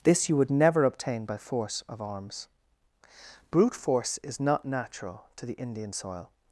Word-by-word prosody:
This 170 +2 +6
you 160 - +4
would 135 -1 +4
never 155 +2 +6
obtain 125 -3 -1
by 105 -1 -6
force 110 -1 -4
of 115 - -12
arms. 100 -1 -9 1.0
Brute 200 +10 +5
force 125 -2 0
is 140 -3 -9
not 145 +1 +2
natural 130 -3 -7
to - - -11
the - - -7
Indian 110 -5 -9
soil. 95 -2 -8
125 Hz, 165 wpm, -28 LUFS, 105-145 Hz, 1.0 s, This